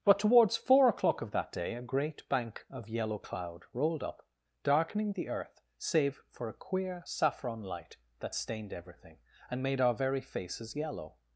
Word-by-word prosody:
But 200 -2 +7
towards 230 +1 +7
four 260 +2 +7
o'clock 235 - +2
of - - -5
that - - -1
day 85 - -3
a 120 - -6
great 140 +5 -2
bank 115 -4 -2
of 115 - -9
yellow 110 -1 -1
cloud 85 -3 -7
rolled 155 +3 0
up, - - -7 0.4
darkening 200 +8 +2
the 185 - -4
earth - - -5 0.2
save 140 - +1
for 120 - -6
a - - -9
queer 185 -2 -3
saffron 120 -7 0
light 85 -3 -8 0.2
that - - -5
stained 110 -2 -4
everything, 85 -2 -12 0.3
and 125 +1 -2
made 135 0 0
our 125 -1 +5
very 135 +3 0
faces 115 -1 -6
yellow. 150 - -5
135 Hz, 175 wpm, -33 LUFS, 110-165 Hz, 0.4 s, But